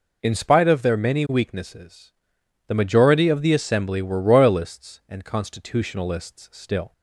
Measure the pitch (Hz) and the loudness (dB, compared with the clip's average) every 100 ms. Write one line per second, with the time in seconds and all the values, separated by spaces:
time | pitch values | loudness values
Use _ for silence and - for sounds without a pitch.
0 | _ _ 113 110 - 151 170 151 120 110 | _ _ -4 -4 2 2 4 2 0 0
1 | 113 147 143 131 117 95 90 - 87 - | -2 -2 -2 -2 -4 -8 -14 -18 -20 -20
2 | _ _ _ _ _ _ _ 107 98 117 | _ _ _ _ _ _ _ -2 2 4
3 | 131 151 165 147 156 151 - 107 95 95 | 6 4 2 0 0 0 0 -4 -2 -6
4 | 95 95 98 127 127 90 82 - - - | -4 -2 4 6 6 2 -6 -14 -20 -20
5 | _ 98 - 110 98 - - 117 107 101 | _ -16 -8 -8 -8 -14 -6 -6 -6 -6
6 | 90 85 - _ - - - 98 - _ | -6 -6 -10 _ -20 -20 -6 -6 -6 _